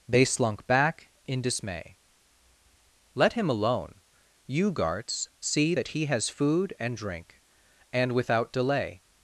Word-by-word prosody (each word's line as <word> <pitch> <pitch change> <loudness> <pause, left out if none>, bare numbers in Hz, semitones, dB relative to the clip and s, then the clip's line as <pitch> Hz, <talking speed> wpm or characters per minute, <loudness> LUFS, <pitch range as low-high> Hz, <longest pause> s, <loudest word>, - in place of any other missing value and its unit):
They 125 +2 +7
slunk 120 -4 0
back 140 +6 +3 0.2
in 130 -2 -3
dismay. 110 -9 -4 1.2
"Let - - +5
him - - -1
alone! - - -1 0.5
You, 180 +11 +1
Gartz, 80 - -2
see 155 +4 +2
that 175 - -1
he 155 0 -1
has 120 -7 +1
food 160 +7 0
and 115 +1 -3
drink, 85 -6 -10 0.5
and 125 0 +2
without 120 -2 +1
delay. 130 -9 -1
125 Hz, 130 wpm, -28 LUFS, 115-145 Hz, 1.2 s, They